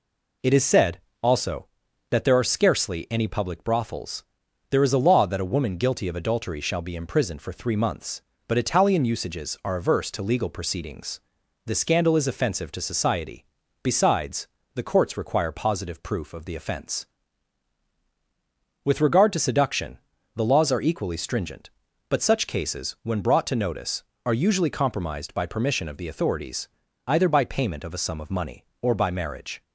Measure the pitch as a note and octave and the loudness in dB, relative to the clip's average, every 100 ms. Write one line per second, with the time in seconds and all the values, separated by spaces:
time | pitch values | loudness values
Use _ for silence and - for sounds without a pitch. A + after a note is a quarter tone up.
0 | _ _ _ _ C3 C3+ - G3 F#2+ F2 | _ _ _ _ 4 4 6 4 4 -2
1 | _ _ A#2+ B2+ - D2+ - _ _ _ | _ _ 2 2 0 -6 -8 _ _ _
2 | _ A#2 C3+ B2+ A#2+ - G3+ C#3+ - E2+ | _ 0 4 4 4 4 4 4 -2 -4
3 | - A2+ A2 - F2+ E2+ - A#2 A2+ D2 | -4 -2 0 -2 -4 -4 0 -2 -2 -8
4 | - - _ _ _ _ _ C3+ C#3 C3 | -8 -12 _ _ _ _ _ 2 4 4
5 | C#3+ E3+ G2 F#2+ F#2 B2 A#2+ F2+ B2+ B2+ | 6 6 4 0 0 0 0 0 0 0
6 | F#2 E2+ F2 A#2 - D2+ - F2+ E2+ E2+ | -4 -2 -2 -2 -4 -6 -4 -4 -6 -8
7 | E2 D#3 G#2 D2+ - - A#2+ G#2+ A2 - | -2 0 0 -6 -10 -6 -2 0 0 -2
8 | - - _ _ - A#2 A#2+ F3+ G3+ F#3 | -10 -12 _ _ -2 -2 2 4 4 4
9 | B2 A#2 F#2 E2 D2+ - - F#2 G#2 B2 | 2 0 -4 -6 -8 -8 -4 -2 2 0
10 | - - G2 B2 F#2 - E2+ F#2 D#2 C2+ | 0 -6 -2 0 -2 -6 -6 -6 -8 -12
11 | - - _ _ _ _ - G#2+ - E3 | -12 -14 _ _ _ _ -6 -4 2 2
12 | E3 D#3+ C3+ - A#2 - D#2+ - - F2 | 4 2 0 -2 -2 -2 -8 -8 -6 -2
13 | C#3 F#2+ E2 - _ _ _ _ C3 - | 0 0 -4 -12 _ _ _ _ -2 2
14 | F#3 G2 D2+ - - _ _ - - G3 | 2 2 -2 -10 -12 _ _ -8 0 2
15 | D3 - F#2 G#2+ E2 - A2 G2 F2 D#2+ | 2 -4 -2 0 0 -2 -2 -2 -6 -10
16 | - F#2+ D#2 E2 E2 D#2 - E2 - - | -6 -6 -6 -12 -10 -8 -6 -8 -6 -10
17 | - _ _ _ _ _ _ _ _ _ | -10 _ _ _ _ _ _ _ _ _
18 | _ _ _ _ _ _ _ _ C#3+ C#3 | _ _ _ _ _ _ _ _ 0 4
19 | D3 E3+ G#3 E3+ - B2 C#3 - A#1+ - | 6 6 4 4 0 2 2 -2 -6 -12
20 | _ _ _ - A2 C#3 D3+ A#2+ B2 E3 | _ _ _ -2 4 4 4 2 0 0
21 | F#2+ E2 - A#2 E2+ B1+ - _ _ _ | -4 -4 -2 -4 -4 -10 -18 _ _ _
22 | _ D3 - A3 - G#2 D2+ C#2+ C2+ - | _ -2 2 0 0 -4 -4 -6 -10 -10
23 | A2 A2 G2 D3 - B2 G2 C#2+ - - | -4 -2 2 2 2 -2 -2 -4 -8 -10
24 | _ _ B2 A#2 F#3 F#3+ E3 - C3 G#2 | _ _ -2 0 2 2 0 0 -2 -2
25 | E2 D2 - - F2 A2 C3 C#3 D#2+ C#2+ | -4 -6 -6 -6 -4 -2 -2 -2 -6 -8
26 | D#2+ - E3 E2 C#2 B1 - _ _ _ | -10 -2 -2 -2 -6 -10 -12 _ _ _
27 | - D#3+ F3+ D3 B2+ - A#2+ D2 E2 F2 | -2 2 4 2 2 0 -2 -2 -6 -6
28 | - D#2 D2+ F#2+ D#2 A#1+ _ _ B2 G#2+ | -6 -6 -4 -4 -4 -10 _ _ -2 2
29 | F#2+ F2+ D#2 B1+ - - _ | 0 0 -4 -8 -12 -14 _